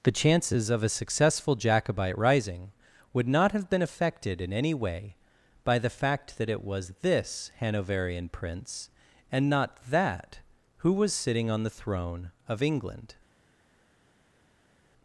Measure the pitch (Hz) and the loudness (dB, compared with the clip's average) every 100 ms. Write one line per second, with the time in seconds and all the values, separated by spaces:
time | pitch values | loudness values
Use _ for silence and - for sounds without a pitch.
0 | - - 151 170 - 131 107 117 107 - | 2 4 4 4 2 0 0 0 0 -2
1 | - - 151 - - 127 113 110 - 101 | -6 4 4 4 -2 0 4 4 2 -2
2 | 95 95 117 139 104 87 95 _ _ _ | -2 2 4 4 2 -10 -14 _ _ _
3 | _ 123 120 143 196 208 185 185 170 - | _ -2 2 4 4 2 0 0 0 0
4 | 170 - 104 90 90 101 151 151 104 82 | -2 -2 -4 -4 -2 0 0 0 -2 -4
5 | 101 - _ _ _ _ - 120 117 - | -10 -18 _ _ _ _ 0 2 0 0
6 | 139 139 - - 113 107 101 98 92 92 | -2 -2 -6 -6 -2 -2 -4 -6 -6 -4
7 | 180 147 104 - - - 113 107 95 98 | 0 0 0 -10 -12 -4 -2 -2 -2 -2
8 | 90 87 87 - 87 87 - - - _ | -2 -4 -8 -8 -8 -8 -10 -14 -14 _
9 | _ _ _ 127 143 143 131 - 123 151 | _ _ _ 0 2 2 0 -6 0 2
10 | 185 87 - - - _ _ _ 165 190 | 2 -2 -10 -20 -20 _ _ _ 0 2
11 | 208 - - 117 113 110 110 - - 95 | 0 0 0 0 0 0 -2 -4 -4 -2
12 | 87 85 90 _ - 110 147 147 - 123 | -4 -6 -12 _ -8 -2 0 0 -4 -10
13 | 117 - _ _ _ _ _ _ _ _ | -16 -20 _ _ _ _ _ _ _ _
14 | _ _ _ _ _ _ _ _ _ _ | _ _ _ _ _ _ _ _ _ _